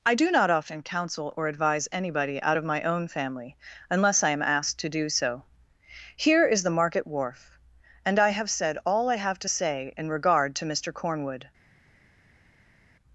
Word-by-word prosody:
"I 235 0 +5
do 320 +7 +3
not 195 - +5
often 155 -1 -1
counsel 165 -3 -5
or 160 -1 -2
advise 150 -1 0
anybody 150 -7 -3
out 155 +1 +2
of 160 - -1
my 150 -1 -2
own 170 +1 -1
family, 130 -3 -7 0.3
unless 200 +2 +5
I 155 - +4
am 145 0 -2
asked 145 0 +1
to 160 - -4
do 155 0 -3
so. 125 -3 0 0.7
Here 315 +2 +5
is 215 -6 +3
the 180 - 0
market 170 0 +1
wharf; 135 -4 -7 0.5
and 195 +2 +2
I 210 0 +7
have 210 0 -2
said 155 -2 0
all 215 +7 +1
I 245 - +2
have 195 -2 -3
to 195 - -6
say 145 -8 -2
in 160 0 -7
regard 150 -3 +2
to 165 - -3
Mister 155 +2 -3
Cornwood. 145 -7 -6
160 Hz, 180 wpm, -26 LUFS, 145-185 Hz, 0.7 s, I